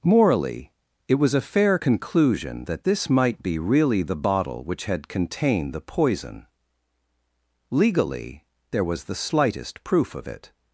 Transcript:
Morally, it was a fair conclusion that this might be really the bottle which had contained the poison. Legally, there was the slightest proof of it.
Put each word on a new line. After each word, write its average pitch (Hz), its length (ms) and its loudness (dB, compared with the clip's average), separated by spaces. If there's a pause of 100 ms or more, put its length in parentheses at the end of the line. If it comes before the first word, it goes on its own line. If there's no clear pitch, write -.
Morally, 113 680 2 (360)
it 131 80 4
was 139 180 2
a 139 80 2
fair 202 360 2
conclusion 101 880 0
that 82 220 -6
this 196 240 -2
might 127 320 2
be 82 180 -2
really 113 440 2
the 82 120 -2
bottle 78 480 -2
which 85 220 -6
had 85 240 -4
contained 87 680 -2
the 78 80 -8
poison. 85 680 -4 (1200)
Legally, 76 720 0 (280)
there 104 120 0
was 85 220 -2
the - 100 -6
slightest - 680 -2
proof 165 320 0
of 65 120 -10
it. - 240 -14 (240)